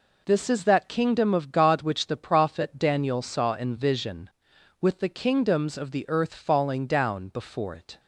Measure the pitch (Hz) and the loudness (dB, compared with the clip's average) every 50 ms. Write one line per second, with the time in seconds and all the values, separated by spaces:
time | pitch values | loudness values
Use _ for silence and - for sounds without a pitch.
0 | _ _ _ _ _ - 202 202 - - 247 208 175 208 196 175 _ - - 233 | _ _ _ _ _ 0 0 0 2 -2 -2 2 4 4 4 4 _ -2 -4 0
1 | 240 247 233 233 220 208 196 175 147 139 - 170 160 156 160 151 151 156 147 - | 0 2 2 2 2 2 2 0 -2 -2 2 2 4 4 2 2 0 -4 -2 -2
2 | - - 156 - - - 175 156 156 156 - - 151 - - 131 165 151 143 143 | -4 -4 -6 -8 -2 2 4 4 4 4 0 -6 -6 -6 -4 -2 0 0 2 2
3 | 143 135 127 123 120 - - 147 120 117 110 104 123 123 117 110 131 143 135 123 | 0 0 -2 -4 -6 -6 -2 -2 0 0 -2 -2 -4 -6 -4 -2 0 0 0 0
4 | - 110 90 85 90 - _ _ _ _ _ _ _ _ _ _ - 185 180 _ | -4 -8 -10 -10 -14 -18 _ _ _ _ _ _ _ _ _ _ 0 0 0 _
5 | 196 180 _ - - 247 262 269 240 196 175 151 151 151 - 143 147 139 131 139 | -6 -6 _ -2 -2 0 0 2 2 2 2 2 0 -4 -4 -8 -10 -6 -6 -8
6 | - - 156 160 165 160 - - - - 156 139 139 139 135 131 135 131 156 143 | -6 -2 -2 -2 -2 -4 -6 -10 0 2 2 2 2 0 -2 -4 -2 0 2 2
7 | 131 117 101 95 92 92 _ 120 - - - 120 107 92 82 82 _ - - _ | 2 0 -2 -4 -8 -8 _ -10 -10 -8 -8 -6 -6 -6 -8 -12 _ -20 -20 _
8 | _ | _